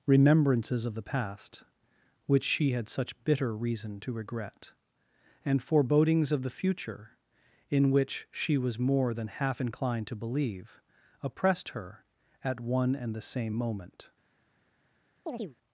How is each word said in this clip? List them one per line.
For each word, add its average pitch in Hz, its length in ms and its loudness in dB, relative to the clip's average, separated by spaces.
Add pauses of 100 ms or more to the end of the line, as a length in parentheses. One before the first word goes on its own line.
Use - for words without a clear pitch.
Remembrances 135 800 6
of 107 80 -6
the 110 80 -8
past, 104 600 -8 (640)
which 139 180 4
she - 280 0
had 120 180 -4
such - 340 -6
bitter 139 320 0
reason 107 440 -4
to 123 120 -8
regret, 110 600 -8 (760)
and 135 160 2
forebodings 151 680 4
of 139 100 0
the 127 80 -4
future, 113 640 -6 (580)
in 139 220 4
which 135 400 0
she - 260 0
was 123 220 -2
more 127 340 2
than 113 140 -4
half 135 340 -4
inclined 120 480 -2
to 120 80 -6
believe, 113 640 -4 (420)
oppressed - 480 0
her 101 360 -12 (360)
at 123 200 -4
one 127 340 0
and 120 180 -6
the 110 80 -6
same 113 320 -4
moment. 110 580 -6 (1600)